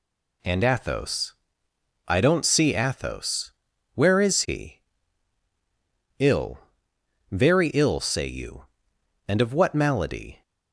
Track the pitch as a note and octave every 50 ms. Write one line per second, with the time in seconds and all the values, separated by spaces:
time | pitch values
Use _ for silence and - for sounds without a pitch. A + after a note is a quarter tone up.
0 | _ _ _ _ _ _ _ _ - F#2 F2+ F#2 G#2+ B2 C3 A2+ - D2+ B1+ G#1+
1 | - - - - - - _ _ _ _ _ _ _ _ _ _ _ _ _ _
2 | _ - F2 F2+ G2+ C#3 E3+ D#3 - - - - D#3+ D3 F#2+ G2 A#2 C3+ B2 -
3 | - - G2 G2 - - - - - - _ _ _ _ _ _ _ _ _ A2+
4 | C#3 F3+ F#3 F#3+ G3+ G3 F3 - - - C#2 - - - - _ _ _ _ _
5 | _ _ _ _ _ _ _ _ _ _ _ _ _ _ _ _ _ _ _ _
6 | _ _ _ _ C3+ C#3+ A2+ D2+ B1 G1+ - - _ _ _ _ _ _ _ _
7 | _ _ _ _ _ _ G2+ F2+ B2 D#3+ F3+ F#3 F3 D3 - C#3+ D3+ A#2+ E2 -
8 | - - - D#2+ C#2+ C2 B1+ C2 A#1+ A1+ - - - _ _ _ _ _ _ _
9 | _ _ _ _ _ - G2 A2 A#2+ A2+ B2+ D#3 F#3 E3 - D3 D3 D3 C#3 G#2
10 | D#2+ C2+ B1+ G#1+ G#1+ - - _ _ _ _ _ _ _